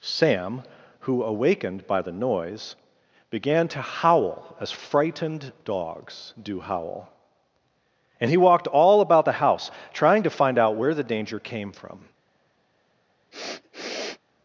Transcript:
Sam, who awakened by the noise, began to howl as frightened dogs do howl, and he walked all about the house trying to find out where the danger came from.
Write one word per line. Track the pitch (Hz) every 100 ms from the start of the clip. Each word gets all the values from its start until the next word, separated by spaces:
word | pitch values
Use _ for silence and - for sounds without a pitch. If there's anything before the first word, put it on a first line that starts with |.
Sam, | - - 160 98 90 127 - - - _
who | - 127
awakened | 110 107 135 202 98 95 -
by | 98
the | 90
noise, | 87 127 98 85 110 - - _ _ _ _ _
began | 110 135 160 165
to | 147
howl | - - 165 170 95 78 - -
as | 104
frightened | - - 143 160 165 160 156 135 -
dogs | - 98 82 82 - - - -
do | 104 95
howl, | 98 92 82 95 104 _ _ _ _ _ _ _ _ _ _ _
and | 120
he | 175
walked | 180 170 143
all | 143 175 208
about | 170 165 151
the |
house | 117 143 87 - - -
trying | - 151 208
to | 165
find | - 135 120
out | 113 107
where | 131
the | 156
danger | 123 110 104 107
came | - 117 101
from. | 95 - 98 - _ _ _ _ _ _ _ _ _ _ _ _ - - - _ - - - - - _ _